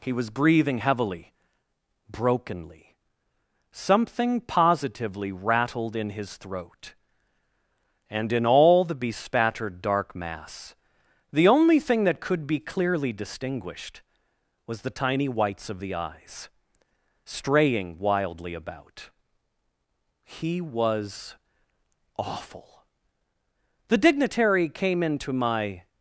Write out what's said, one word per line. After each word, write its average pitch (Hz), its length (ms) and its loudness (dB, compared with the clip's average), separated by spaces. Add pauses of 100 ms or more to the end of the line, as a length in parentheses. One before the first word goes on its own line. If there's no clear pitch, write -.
He 135 100 -6
was 120 200 -4
breathing 139 480 4
heavily, 113 560 -2 (760)
brokenly; 101 840 -4 (760)
something 233 680 0
positively 110 920 0
rattled 113 640 0
in 107 160 -4
his 101 260 -10
throat - 580 -12 (1120)
and 110 240 -2
in 117 100 2
all 160 420 8
the 160 100 -6
bespattered 113 880 -2
dark 101 320 0
mass, 82 580 -10 (580)
the 160 160 4
only 311 320 6
thing 226 260 2
that 165 140 2
could 160 280 -4
be 151 120 0
clearly 175 540 -2
distinguished 104 880 -8 (640)
was 113 160 -8
the 135 80 -6
tiny 135 400 -2
whites 107 400 -2
of 92 140 -8
the 95 120 -6
eyes, - 540 -10 (760)
straying 117 760 0
wildly 90 540 -2
about. 82 560 -14 (1120)
He 170 380 -6
was 113 720 -4 (840)
awful! - 680 -10 (1040)
The 226 80 4
dignitary 226 720 2
came 180 320 -2
into 147 320 -2
my 110 500 -2 (180)